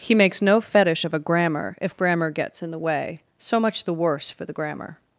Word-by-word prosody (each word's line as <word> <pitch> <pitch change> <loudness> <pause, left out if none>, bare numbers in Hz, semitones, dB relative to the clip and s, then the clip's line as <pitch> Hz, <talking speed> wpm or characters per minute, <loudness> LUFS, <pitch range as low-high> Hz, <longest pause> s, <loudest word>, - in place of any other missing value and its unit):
He 230 - +3
makes 195 -3 +5
no 205 +2 +6
fetish 195 -7 +3
of 165 -1 -5
a 160 - 0
grammar 170 -1 0
if 190 -4 -3
grammar 170 -3 +1
gets 155 - -6
in 170 -1 -8
the 160 - -8
way, 160 0 -3 0.2
so 230 - +1
much 220 -1 0
the 180 - -4
worse 165 -3 -1
for - - -11
the 150 - -11
grammar. 155 +1 -8
170 Hz, 230 wpm, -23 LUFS, 160-195 Hz, 0.2 s, no